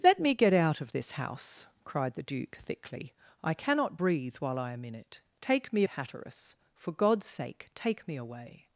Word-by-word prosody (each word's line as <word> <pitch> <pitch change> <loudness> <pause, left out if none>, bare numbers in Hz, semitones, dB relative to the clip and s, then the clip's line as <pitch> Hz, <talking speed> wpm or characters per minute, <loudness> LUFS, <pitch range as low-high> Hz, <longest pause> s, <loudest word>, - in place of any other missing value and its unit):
"Let 370 +2 +10
me 285 -2 +5
get 230 -6 +7
out 160 -5 +5
of 130 -6 -8
this - - -3
house," - - -6 0.2
cried 130 -4 -2
the - - -7
Duke 135 -3 -6
thickly. - - -9 0.3
"I 160 - +2
cannot 285 - +1
breathe 165 -9 +1
while 130 -2 -2
I 125 -1 -4
am 120 0 -9
in 115 -1 -10
it. 115 - -15 0.2
Take 260 -2 +2
me 205 -2 +5
Hatteras; 130 - -4 0.2
for 175 - -7
God's 210 +4 +4
sake - - -8
take 225 -5 -2
me 160 - -4
away!" 120 -1 -12
160 Hz, 190 wpm, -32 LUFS, -, 0.3 s, Let